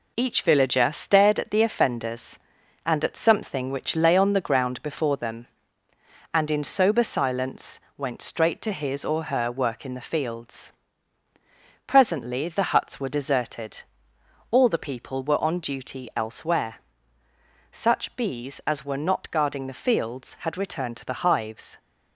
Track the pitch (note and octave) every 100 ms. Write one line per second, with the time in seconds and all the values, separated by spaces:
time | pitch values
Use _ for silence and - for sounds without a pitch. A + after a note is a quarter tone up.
0 | _ - B3+ - - C#3+ C3 C3 B2 -
1 | - G3 G3+ G#3 - G#3+ A3 - C#3 A#2+
2 | A2+ A2+ - - _ _ _ _ - D#3
3 | - - A3 G#3+ - C3+ B2+ C3+ - D#3+
4 | E3 F3+ G3 G3 - C3+ B2 B2 D3+ -
5 | D3+ C#3 A#2 A2+ A#2+ _ _ _ _ _
6 | _ - - D#3+ D3+ D3+ D3 - F#3+ G#3+
7 | A#3 - C3+ B2+ C3 - - - _ -
8 | C3+ A#2 - - E3 - A3 F#3 D3 C#3
9 | - D#3 D3 C3+ A#2+ B2 A#2+ A2 C3 B2+
10 | - D#3+ B2+ A#2 A#2+ - - _ _ _
11 | _ _ _ _ _ _ _ _ - C#4
12 | B3+ D3+ B2 B2+ E3 E3 F#3 C#3+ - -
13 | C3+ C#3+ C#3 C3 A#2+ - A2 - - _
14 | _ _ _ _ _ B3 B3 E3 - B2+
15 | - C3 C3+ D3 D#3+ F3 - C3+ - C3+
16 | B2+ - A2 - D#3+ E3 A2+ - _ _
17 | _ _ _ _ _ _ _ - A#3 -
18 | - - A3 A#2+ B2 - - D3+ C#3 C#3
19 | D#3+ - - D#3+ D3 C#3 C3+ C3 - G#3
20 | A2+ B2+ - - D#3+ F3+ G3+ - B2 A#2
21 | - B2+ F3 C#3+ A2 A2 - - _ _
22 | _